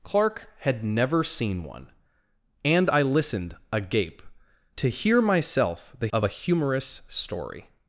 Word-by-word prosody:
Clark 215 +1 0
had 130 -6 -1
never 125 +9 +2
seen 115 - -2
one. 65 -3 -16 0.7
And 175 +6 +4
I 145 -5 +5
listened 135 - 0
agape 105 -4 -2 0.5
to 130 - +1
hear 225 - +3
myself 165 - +1
the 115 - -1
of 110 -2 +2
a 105 - +3
humorous 135 - -1
story. - - -4
135 Hz, 130 wpm, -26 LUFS, 110-165 Hz, 0.7 s, I